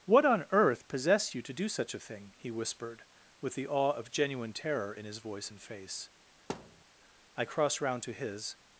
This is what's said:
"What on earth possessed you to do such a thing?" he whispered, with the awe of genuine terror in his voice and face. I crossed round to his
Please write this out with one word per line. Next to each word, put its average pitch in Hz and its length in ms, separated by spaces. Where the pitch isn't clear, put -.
"What 254 200
on 220 260
earth 185 360
possessed 160 480
you 120 80
to 135 100
do 180 160
such - 240
a 107 60
thing?" 101 400
he 127 100
whispered, 113 540
with 135 140
the 135 140
awe 139 240
of 123 180
genuine 135 420
terror 107 440
in 107 100
his 107 140
voice 107 340
and 101 120
face. - 500
I 123 80
crossed 147 380
round 127 240
to 123 80
his 107 420